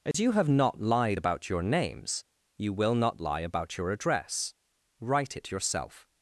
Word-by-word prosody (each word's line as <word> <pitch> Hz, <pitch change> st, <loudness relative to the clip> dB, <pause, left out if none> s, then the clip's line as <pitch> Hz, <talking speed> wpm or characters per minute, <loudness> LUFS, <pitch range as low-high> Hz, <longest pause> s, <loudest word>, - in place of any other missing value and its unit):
As -, -, 0 dB
you 240 Hz, +4 st, +4 dB
have 205 Hz, -7 st, +4 dB
not 135 Hz, -5 st, +4 dB
lied 110 Hz, -2 st, +2 dB
about 90 Hz, -2 st, -1 dB
your -, -, -1 dB
names, -, -, -1 dB, 0.3 s
you 105 Hz, +1 st, -3 dB
will 105 Hz, +4 st, +2 dB
not 115 Hz, -4 st, +1 dB
lie 75 Hz, -1 st, -2 dB
about 85 Hz, 0 st, -4 dB
your 90 Hz, 0 st, -2 dB
address. 105 Hz, -, -1 dB, 0.5 s
Write 135 Hz, +2 st, 0 dB
it -, -, -10 dB
yourself." 95 Hz, 0 st, -3 dB
105 Hz, 175 wpm, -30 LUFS, 95-130 Hz, 0.5 s, you